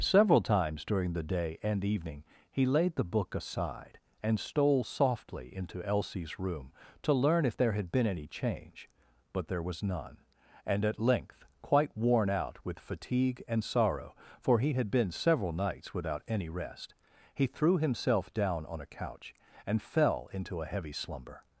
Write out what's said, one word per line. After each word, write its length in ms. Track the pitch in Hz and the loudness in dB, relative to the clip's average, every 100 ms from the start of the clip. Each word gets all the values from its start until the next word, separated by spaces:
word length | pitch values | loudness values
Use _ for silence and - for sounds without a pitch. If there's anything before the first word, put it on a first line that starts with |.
Several 400 | - 190 214 139 | 6 4 8 6
times 420 | - 101 80 78 | 6 2 2 -4
during 300 | - 101 90 | 0 0 2
the 80 | 85 | -2
day 380 | 80 90 82 80 | -2 0 -2 -2
and 240 | 107 101 | -2 0
evening 380 | 101 104 82 73 - - _ | 0 0 -4 -10 -14 -20 _
he 140 | - | 0
laid 300 | 131 143 180 | 2 4 2
the 80 | - | 0
book 320 | 90 107 - | 0 0 0
aside, 640 | 92 - - 85 62 - - _ _ | -6 -6 -4 -4 -4 -14 -20 _ _
and 160 | 110 110 | -2 0
stole 440 | - - 143 135 | 0 2 4 4
softly 720 | 117 - 135 120 - 76 64 | 0 0 0 0 -6 -12 -8
into 280 | 95 90 92 | -8 -6 -6
Elsie's 560 | 95 104 98 92 82 - | -2 -2 -2 -6 -8 -6
room 340 | 92 80 67 - - - | -4 -4 -8 -18 -20 -6
to 100 | - | 0
learn 320 | 135 139 170 | 2 4 4
if 100 | 139 | 2
there 180 | - 120 | 2 0
had 180 | 104 90 | 0 0
been 160 | 131 113 | 0 2
any 180 | 87 | 0
change; 640 | 73 - 123 95 - - - _ _ _ _ | -6 -4 -4 -4 -10 -20 -20 _ _ _ _
but 160 | 95 80 | -6 -4
there 140 | 90 | -4
was 220 | 82 87 | -2 -2
none, 340 | 98 87 - - _ _ _ - | -2 -2 -6 -16 _ _ _ -12
and 180 | - 101 | -2 0
at 160 | 107 - | 0 0
length, 460 | 117 117 - - - _ | 2 2 -2 -20 -20 _
quite 340 | - 147 156 | 2 2 2
worn 360 | 107 120 120 98 | 0 4 4 4
out 340 | 98 69 - | 0 -2 -6
with 140 | 92 82 | -8 -8
fatigue 640 | - 95 - 123 131 127 - | -8 -10 -2 0 0 -2 -4
and 160 | 113 | -2
sorrow 520 | - 123 107 71 64 - - - | 0 2 2 0 -8 -16 -20 -6
for 160 | - 117 | 2 4
he 160 | 139 | 4
had 160 | 127 110 | 0 2
been 220 | 127 101 | 2 0
several 420 | - 165 151 92 | 2 2 2 0
nights 400 | 82 98 - - | 0 -2 -4 -6
without 300 | 92 82 76 - | -4 -2 -4 -2
any 220 | 110 101 | -4 -2
rest 460 | 87 73 - - _ _ _ - | -4 -6 -10 -16 _ _ _ -16
he 100 | - | -2
threw 320 | 135 - 156 180 | -2 2 2 2
himself 560 | 147 120 - 107 - | 0 0 2 2 0
down 320 | - 98 85 | -2 0 0
on 160 | 78 80 | -4 -8
a 60 | 76 | -8
couch, 480 | - 80 55 - _ _ - - | -8 -8 -8 -16 _ _ -14 -2
and 160 | 107 | -2
fell 480 | - 160 143 69 62 | 0 2 2 2 -4
into 300 | 95 92 87 | -8 -4 -4
a 80 | 80 | -4
heavy 200 | 101 78 | -4 -4
slumber. 520 | 73 - 71 62 - _ _ | -8 -8 -8 -10 -16 _ _